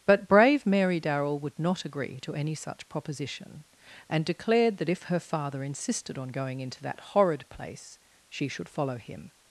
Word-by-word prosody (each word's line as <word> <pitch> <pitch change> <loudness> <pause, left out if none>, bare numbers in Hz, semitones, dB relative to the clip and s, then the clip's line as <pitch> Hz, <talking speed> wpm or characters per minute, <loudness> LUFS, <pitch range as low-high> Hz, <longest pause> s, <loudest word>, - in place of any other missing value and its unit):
But 200 0 +6
brave 235 +8 +8
Mary 190 -3 +4
Darrell 145 -2 -1
would 145 -1 -8
not 175 +2 -1
agree 140 -4 -7
to 155 - -8
any 155 +1 -3
such 145 - -11
proposition, 155 +3 -8 0.5
and 160 0 0
declared 225 +5 +3
that 165 -2 -3
if 175 +1 -1
her 175 0 -1
father 140 -4 -5
insisted 140 - -4
on 130 -1 -8
going 130 0 -5
into 130 -1 -9
that - - -7
horrid 170 -10 +2
place - - -14 0.3
she 145 - -4
should 130 - -8
follow 135 -5 -3
him. 110 - -15
155 Hz, 175 wpm, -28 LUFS, 140-190 Hz, 0.5 s, brave